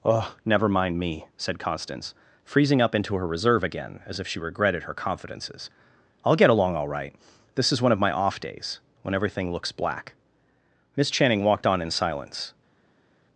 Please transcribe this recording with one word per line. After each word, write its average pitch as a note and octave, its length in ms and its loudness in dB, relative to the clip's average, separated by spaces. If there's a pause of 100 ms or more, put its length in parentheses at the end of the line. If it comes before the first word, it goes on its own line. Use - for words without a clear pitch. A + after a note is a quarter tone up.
"Oh, A2+ 400 0
never G#2+ 240 4
mind F#2 300 0
me," E2+ 300 -4 (100)
said E2+ 220 -6
Constance, - 560 -8 (280)
freezing C#3+ 380 2
up A2+ 140 2
into G#2 220 0
her F2+ 100 -2
reserve F2+ 360 2
again D#2 440 -8
as F#2+ 120 -8
if F#2 80 -8
she - 120 -8
regretted E2+ 440 -2
her - 120 -10
confidences. - 760 -8 (560)
"I'll C#3+ 100 6
get E3+ 140 8
along F#2+ 260 4
all D2+ 120 -2
right. C#2+ 280 -6 (380)
This - 180 0
is A#2+ 120 0
one B2 80 4
of G#2 80 2
my G2 120 2
off F#2+ 280 -2
days, - 400 -12 (240)
when F#2+ 100 -4
everything F#2+ 380 -2
looks E2+ 200 -6
black." E2 440 -6 (800)
Miss C#3 160 0
Channing A2+ 320 2
walked G#2 240 2
on F#2 160 2
in E2 80 -6
silence. - 640 -6 (800)